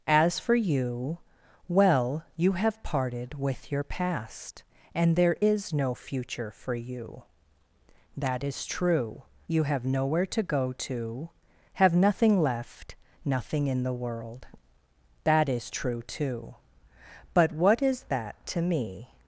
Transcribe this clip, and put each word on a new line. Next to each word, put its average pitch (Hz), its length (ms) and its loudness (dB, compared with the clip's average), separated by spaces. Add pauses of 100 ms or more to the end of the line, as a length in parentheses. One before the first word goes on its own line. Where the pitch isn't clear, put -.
As 156 320 4
for - 160 2
you. 135 640 0 (480)
Well, 156 560 4 (120)
you 180 180 2
have 208 280 -2
parted 123 540 -4
with 135 360 -4
your 143 120 -2
past... - 800 -6 (320)
and 165 200 4
there 175 260 4
is 208 320 2
no 139 200 0
future 120 580 -6
for - 240 -6
you. 120 480 -8 (920)
That 131 280 0
is 139 200 -6
true. 147 580 0 (260)
You 160 160 2
have 139 200 0
nowhere 139 420 0
to 214 160 -2
go 135 280 0
to; 123 600 -6 (420)
have 175 240 4
nothing 202 440 4
left, 120 540 -4 (300)
nothing 143 420 0
in 127 160 0
the 127 100 -2
world. 120 540 -8 (760)
That 156 240 4
is 123 200 -2
true 120 340 -4
too. 123 520 -6 (800)
But 165 160 4
what 180 320 2
is 269 200 0
that 113 440 -6
to - 140 -4
me? 127 480 -2 (200)